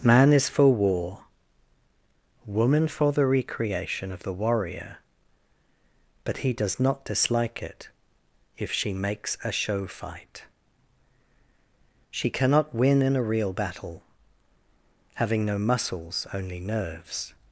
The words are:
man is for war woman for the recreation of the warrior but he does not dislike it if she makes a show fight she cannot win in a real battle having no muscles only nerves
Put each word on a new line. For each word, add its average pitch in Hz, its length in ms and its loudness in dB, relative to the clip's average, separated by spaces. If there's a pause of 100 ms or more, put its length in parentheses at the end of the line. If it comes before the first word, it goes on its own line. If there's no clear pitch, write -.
man 131 300 8
is 139 160 4
for 139 240 6
war 95 460 0 (1300)
woman 123 400 2
for 147 240 0
the 143 160 2
recreation 104 840 -2
of 90 120 -10
the 98 100 -6
warrior 92 680 -2 (1200)
but - 140 -2
he 127 160 -2
does 101 260 -2
not 131 240 0
dislike 117 580 -2
it - 280 -14 (680)
if 104 160 -6
she 104 220 -4
makes 101 500 -4
a 110 80 -4
show 98 340 -4
fight - 580 -14 (1700)
she - 200 -4
cannot 135 480 2
win 135 260 4
in 135 140 2
a 127 80 -2
real 110 280 0
battle 92 520 -6 (1080)
having 110 300 0
no 104 140 -2
muscles 101 760 -2
only 92 280 -6
nerves 90 760 -6 (180)